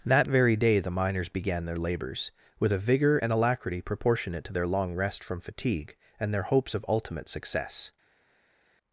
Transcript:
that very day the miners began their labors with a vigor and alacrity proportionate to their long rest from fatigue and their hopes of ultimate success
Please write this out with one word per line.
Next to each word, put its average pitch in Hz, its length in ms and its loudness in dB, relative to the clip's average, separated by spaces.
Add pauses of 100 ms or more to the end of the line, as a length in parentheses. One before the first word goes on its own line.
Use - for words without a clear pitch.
that 131 200 4
very 127 300 4
day 110 240 4
the 95 100 -2
miners 92 400 0
began 90 360 -2
their 85 100 -4
labors 82 560 -4 (280)
with 107 120 2
a 101 60 2
vigor 135 420 2
and 117 160 0
alacrity 110 480 0
proportionate 101 640 0
to - 80 -10
their 87 140 0
long 92 280 0
rest 95 280 -4
from - 180 -6
fatigue - 560 -6 (220)
and 104 140 -2
their 101 100 -2
hopes 131 300 2
of 101 140 -4
ultimate 92 400 -2
success - 640 -6 (1000)